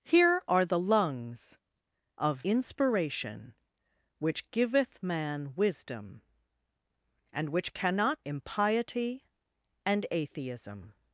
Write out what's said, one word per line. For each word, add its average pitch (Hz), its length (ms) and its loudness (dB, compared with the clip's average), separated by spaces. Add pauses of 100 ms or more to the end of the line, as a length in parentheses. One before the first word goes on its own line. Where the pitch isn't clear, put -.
Here 349 440 6
are 185 180 4
the 175 140 0
lungs 151 760 0 (600)
of 139 260 0
inspiration 175 1120 -2 (640)
which - 320 -2
giveth 240 520 0
man 147 520 -4
wisdom 127 680 -4 (1080)
and 156 180 -2
which 165 220 -2
cannot 208 520 0
impiety 226 1000 -2 (640)
and 202 240 0
atheism. 123 840 -6 (200)